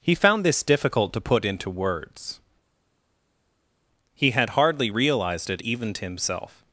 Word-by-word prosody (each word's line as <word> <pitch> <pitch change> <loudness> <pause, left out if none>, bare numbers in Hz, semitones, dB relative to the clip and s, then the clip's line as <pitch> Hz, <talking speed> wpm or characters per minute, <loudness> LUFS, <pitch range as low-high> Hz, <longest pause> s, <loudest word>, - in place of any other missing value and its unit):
He 175 - +3
found 205 +4 +5
this 160 -5 +2
difficult 140 -8 +1
to 115 - -4
put 120 -3 +1
into 95 -1 -4
words; 95 -3 -6 1.7
he 140 - +3
had 125 - 0
hardly 140 -5 +3
realized 100 - 0
it 95 -2 -4
even 115 -2 -4
to - - -8
himself. 90 -2 -6
115 Hz, 145 wpm, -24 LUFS, 95-145 Hz, 1.7 s, found